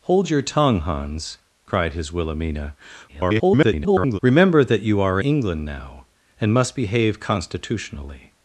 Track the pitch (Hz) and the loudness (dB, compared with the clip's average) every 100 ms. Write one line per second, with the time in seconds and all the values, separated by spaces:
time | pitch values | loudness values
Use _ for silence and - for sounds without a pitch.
0 | - 185 170 147 - 151 143 101 78 73 | 2 2 2 0 0 2 2 2 0 -4
1 | 71 78 - - _ _ - 98 82 78 | -6 -8 -10 -16 _ _ -4 0 0 -4
2 | 76 85 80 78 82 76 73 - - - | -6 -4 -4 -4 -4 -4 -8 -12 -20 -20
3 | - - 90 104 185 143 120 78 76 190 | -20 -4 0 2 4 2 2 -2 0 0
4 | 156 101 127 139 190 160 123 110 107 101 | 0 2 4 4 6 4 4 0 2 2
5 | 95 92 139 147 107 80 76 71 69 69 | 2 0 0 0 -2 -4 -6 -10 -14 -18
6 | _ _ _ _ 107 120 127 - 104 120 | _ _ _ _ 2 2 2 -2 -2 2
7 | 110 101 - 104 - 85 - 110 - 76 | 0 0 -4 -4 -4 -10 -6 -6 -6 -12
8 | 69 69 - _ | -14 -18 -20 _